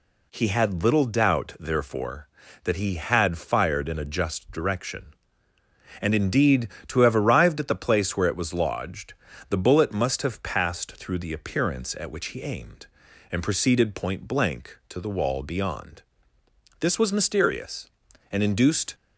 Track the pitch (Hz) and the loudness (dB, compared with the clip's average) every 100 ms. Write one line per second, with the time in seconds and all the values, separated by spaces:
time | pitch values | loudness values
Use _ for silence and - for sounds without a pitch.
0 | _ _ _ - 110 107 110 90 107 151 | _ _ _ -2 0 2 0 2 2 4
1 | 127 110 107 78 - - 76 78 67 65 | 2 2 2 2 -2 -10 -4 -4 -2 -8
2 | 62 71 - _ - - - 90 101 85 | -8 -10 -16 _ -20 -8 -4 -2 -2 -4
3 | - 120 101 82 - 117 90 73 73 78 | 0 2 2 0 -2 2 2 0 -2 -6
4 | 73 85 82 - - - 90 95 - 98 | -4 -4 -4 -4 -10 -6 -4 -4 -8 -12
5 | - _ _ _ _ _ _ _ - - | -16 _ _ _ _ _ _ _ -20 -4
6 | 104 107 98 131 143 135 113 - - 127 | 0 2 2 4 6 4 0 -10 -2 4
7 | 120 110 104 131 175 147 147 95 - 107 | 6 6 6 6 4 2 -4 -4 2 2
8 | 98 - 90 71 80 87 78 58 65 98 | 2 0 0 0 -4 0 0 -2 -8 -12
9 | - - - - - 98 101 151 151 101 | -16 -20 -20 -20 -4 0 4 6 4 2
10 | 123 - 131 - - 98 87 90 - - | 0 0 -4 -6 -4 -2 -2 -2 -12 -12
11 | - 90 85 76 - 156 113 65 62 - | -6 -4 -4 -8 -6 -4 -2 -4 -8 -10
12 | 78 80 - 131 147 92 57 50 - _ | -8 -8 -10 -10 -8 -10 -12 -20 -20 _
13 | _ - _ 90 90 98 127 123 113 - | _ -20 _ -4 -2 0 4 4 2 0
14 | 95 95 110 135 101 62 - - _ - | -6 -6 -4 -2 -2 -4 -14 -20 _ -10
15 | 104 95 69 67 69 87 98 58 50 - | -6 -2 -2 -2 -4 -4 -4 -6 -12 -20
16 | _ _ _ _ _ _ _ _ 170 - | _ _ _ _ _ _ _ _ -2 0
17 | 220 202 - 202 120 65 - - - _ | 0 0 0 2 2 0 -10 -14 -16 _
18 | _ - _ 101 104 98 135 160 - - | _ -20 _ 0 0 4 2 2 -6 -12
19 | _ | _